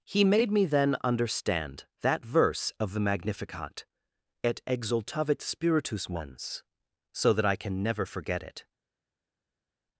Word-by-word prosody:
He 205 +1 +3
made 210 +3 +5
me 205 -2 +5
then 140 -4 +3
understand 110 - -1 0.2
that - - +1
verse - - +3
of 105 -3 -2
the 105 - -2
Magnificat, 100 0 -3 0.6
"Et 120 -1 +1
exultavit 125 +5 -1
spiritus 155 - 0
mens," 75 -8 -7 0.5
so - - +4
that 110 0 +1
I 100 -1 +4
can 95 -1 -4
never 110 0 -1
forget - - -4
it. - - -14
115 Hz, 125 wpm, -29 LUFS, 100-150 Hz, 0.6 s, made